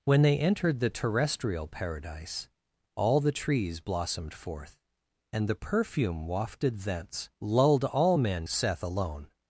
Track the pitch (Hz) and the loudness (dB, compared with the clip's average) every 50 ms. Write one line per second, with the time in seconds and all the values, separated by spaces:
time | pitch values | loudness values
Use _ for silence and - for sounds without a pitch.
0 | _ 139 139 139 147 147 143 139 147 180 208 - - 170 143 117 123 120 - - | _ 6 6 6 6 6 4 4 2 0 2 2 2 0 2 2 0 -2 0 0
1 | - 117 104 117 147 147 - - - 110 90 80 76 78 - - 95 87 80 76 | -2 0 2 2 0 0 -2 -2 -2 -2 -2 -2 -4 -8 -6 -6 -4 -4 -4 -6
2 | 76 82 78 78 80 - - - - _ _ _ _ _ _ _ _ _ _ - | -8 -10 -10 -10 -10 -10 -10 -10 -10 _ _ _ _ _ _ _ _ _ _ 0
3 | 101 110 131 151 143 147 143 - - - 147 123 98 85 85 80 - - 92 87 | 2 4 4 4 2 2 -2 0 -2 0 0 0 0 -2 -4 -6 -4 -4 -2 -2
4 | 87 - - - 82 78 - - - 92 82 73 69 - - _ _ _ _ _ | -2 -4 -6 -6 -8 -10 -12 -10 -10 -10 -10 -10 -12 -16 -20 _ _ _ _ _
5 | _ _ _ _ _ _ - 110 107 101 107 - - - - 220 220 - - 156 | _ _ _ _ _ _ -4 -2 0 0 -2 -4 -2 -2 0 0 0 0 0 0
6 | 123 92 85 80 78 82 90 95 107 - - _ - 135 113 101 95 101 92 85 | 0 0 -2 -4 -4 -4 -2 -2 -4 -4 -6 _ -2 -2 -2 -2 -4 -4 -4 -4
7 | - - - - - - _ _ 107 107 107 123 135 151 147 127 135 - - 135 | -6 -10 -12 -12 -12 -12 _ _ -4 0 4 4 6 6 6 4 2 0 0 2
8 | 160 180 185 156 123 104 92 85 82 - - - - 107 87 - - 90 90 101 | 4 4 4 4 2 2 0 -2 -4 -4 -4 -2 0 0 -2 -2 -4 -2 -2 -2
9 | 95 82 76 73 73 - _ _ _ | -2 -2 -4 -8 -12 -16 _ _ _